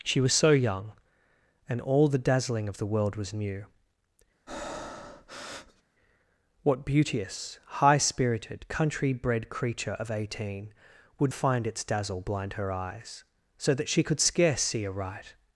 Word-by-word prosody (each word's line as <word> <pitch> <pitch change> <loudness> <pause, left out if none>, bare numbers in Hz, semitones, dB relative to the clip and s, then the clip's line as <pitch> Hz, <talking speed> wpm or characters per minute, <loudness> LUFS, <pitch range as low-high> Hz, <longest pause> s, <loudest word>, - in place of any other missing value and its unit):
She 135 - +2
was 130 0 +4
so 160 - +7
young, 110 -7 +2 0.8
and 120 -2 -2
all 135 +4 +4
the 140 -1 +1
dazzling 125 -4 0
of 100 -1 -8
the 110 - -4
world 105 -1 -1
was 105 -2 -7
new. 105 -1 -6 3.0
What 140 -1 +1
beauteous, 145 +1 -1
high 140 +1 +6
spirited, 130 -5 0
country 150 -3 0
bred 120 -2 -2
creature 115 -4 -4
of 110 +1 -7
eighteen 105 -1 -7 0.5
would 140 -3 +2
find 125 -4 0
its - - -4
dazzle 100 -4 -3
blind 100 0 -5
her 100 -3 -4
eyes 95 +4 -9 0.3
so 150 - +2
that 150 - -4
she 165 - +4
could 155 -2 -2
scarce 170 -5 +5
see 110 -4 0
aright? 95 -1 -8
115 Hz, 140 wpm, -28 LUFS, 105-140 Hz, 3.0 s, so